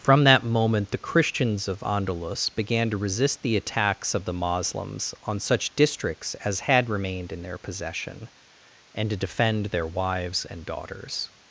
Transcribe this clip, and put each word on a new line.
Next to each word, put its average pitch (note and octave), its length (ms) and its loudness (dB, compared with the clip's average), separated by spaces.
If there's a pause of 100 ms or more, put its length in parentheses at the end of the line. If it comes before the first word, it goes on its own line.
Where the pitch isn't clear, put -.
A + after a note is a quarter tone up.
From C#3+ 220 8
that C3 200 8
moment A2+ 460 2
the - 80 -2
Christians A#2 680 0
of F#2 140 -4
Andalus F#2+ 680 -2
began A2+ 400 0
to G#2+ 80 0
resist G2+ 460 0
the A2+ 120 2
attacks - 600 0
of G2 100 0
the F2+ 80 -2
Moslems F2+ 800 -2 (120)
on G#2 140 -2
such - 360 -2
districts - 580 0 (100)
as G2+ 180 -2
had B2+ 280 2
remained F#2+ 420 -4
in E2+ 120 -8
their F2+ 160 -8
possession, F#2 680 -8 (680)
and G#2+ 160 0
to G#2 60 -2
defend A2 500 0
their E2+ 180 -2
wives F2+ 580 -2
and E2 220 -12
daughters. - 680 -8 (180)